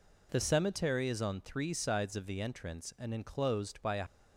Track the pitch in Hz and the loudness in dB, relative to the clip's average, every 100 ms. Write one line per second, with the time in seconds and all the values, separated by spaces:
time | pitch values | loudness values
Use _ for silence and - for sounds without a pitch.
0 | - - - 127 - 156 190 - 165 127 | -20 -20 -2 0 4 4 4 2 2 2
1 | 131 110 107 95 - 135 156 165 - 104 | 2 2 0 0 -4 -4 -2 0 2 2
2 | 101 104 95 95 113 - 92 82 - - | 2 -2 -4 -2 -4 -4 -6 -6 -10 -8
3 | 120 113 107 - 135 107 104 - 110 104 | -4 -4 -4 0 2 2 -2 -4 -2 -2
4 | 90 - - | -4 -10 -20